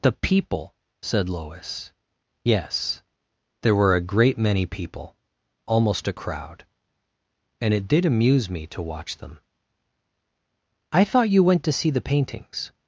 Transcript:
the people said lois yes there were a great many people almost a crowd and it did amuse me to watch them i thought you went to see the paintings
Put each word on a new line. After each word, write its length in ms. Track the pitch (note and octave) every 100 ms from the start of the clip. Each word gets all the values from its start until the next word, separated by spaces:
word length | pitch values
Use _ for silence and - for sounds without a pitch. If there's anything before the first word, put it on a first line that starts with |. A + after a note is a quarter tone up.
the 100 | B2+
people 600 | - - F#3+ - F2 D#2 _ _ _
said 260 | - A2 F#2
lois 640 | F2 D#2 E2 - - - _ _ _ _ _
yes 580 | A#2+ G#2 E2+ - - - _ _ _ _ _ _
there 120 | A#2+
were 200 | G2+ G2
a 60 | F2+
great 360 | F2 G2 B2 B2
many 280 | G#2+ G2
people 520 | F2+ - E2+ D2 C#2+ _ _ _ _ _
almost 420 | - A2+ A2 G2+ -
a 60 |
crowd 520 | - - D2+ D2+ D#2+ - _ _ _ _ _ _ _ _ _
and 140 | A2
it 160 | G#2 G2
did 160 | D#3+
amuse 440 | F3+ A2+ A#2+ C#3 G2
me 160 | F2 D#2
to 140 | -
watch 360 | E2 D#2 - -
them 240 | D#2 D#2+ _ _ _ _ _ _ _ _ _ _ _ _ _ _ _
i 100 | D#3+
thought 260 | G#3 B3+ A3
you 140 | G3
went 220 | F3+ F3
to 80 | -
see 180 | - D#3+
the 160 | C3+ -
paintings 640 | C#3+ C3+ - - - - _